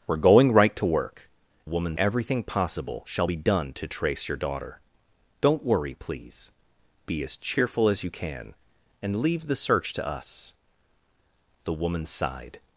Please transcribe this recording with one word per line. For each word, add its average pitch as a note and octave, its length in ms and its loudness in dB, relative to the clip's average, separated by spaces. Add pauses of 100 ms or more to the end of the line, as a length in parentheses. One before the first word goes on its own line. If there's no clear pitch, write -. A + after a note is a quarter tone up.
We're D#2+ 100 0
going G#2+ 340 8
right G#2+ 240 6
to - 100 -2
work, D2+ 440 -2 (340)
woman E2 340 -4
everything A2+ 460 0
possible D2+ 640 -4
shall F2 220 -2
be F2 120 -2
done D#2+ 380 0
to - 120 -8
trace - 420 -4
your D2 80 -4
daughter. C2+ 440 -6 (600)
Don't D3 240 2
worry, D2+ 300 0
please. - 580 -10 (540)
Be D2+ 160 -2
as - 140 -6
cheerful A#2 520 0
as G2+ 140 2
you F2+ 80 -4
can, B1+ 440 -10 (460)
and G2+ 160 -2
leave D#3+ 300 -2
the C#3 100 -2
search - 380 0
to - 120 -4
us." - 480 -8 (1080)
The E2+ 80 -2
woman E2 340 -2
sighed. B1+ 540 -4 (160)